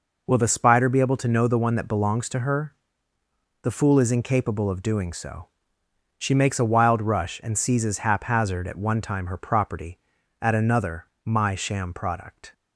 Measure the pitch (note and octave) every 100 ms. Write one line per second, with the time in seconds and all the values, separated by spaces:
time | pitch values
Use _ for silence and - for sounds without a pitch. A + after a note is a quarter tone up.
0 | _ _ - B2 A2+ - B2 A#2+ B2+ C3
1 | B2+ C3 A#2+ A#2 A#2+ A#2+ A#2 A#2 G#2 G#2
2 | G#2 A2+ - C3 B2+ C#3 D3+ _ _ _
3 | _ _ _ _ _ _ B2+ - D3 C#3
4 | A#2 A#2+ - C3 B2 G#2 G2+ F#2 A2 G#2+
5 | F2+ - C#2 D#2+ - _ _ _ _ _
6 | _ _ - C3+ C3+ - A2+ A2+ A#2 A#2
7 | G#2+ G2+ F2 - A2+ G#2 - B2 A2 G2
8 | A2+ G2+ - A#2 G#2 F2+ F2 E2 G#2 A2
9 | - G2 F2+ F#2 - A2 G2 E2+ E2 -
10 | _ _ _ _ A2+ A2 A2 A#2+ F#2+ E2
11 | - _ - A2 G#2 F#2+ - G2+ F2+ E2+
12 | G2 E2+ - _ - _ _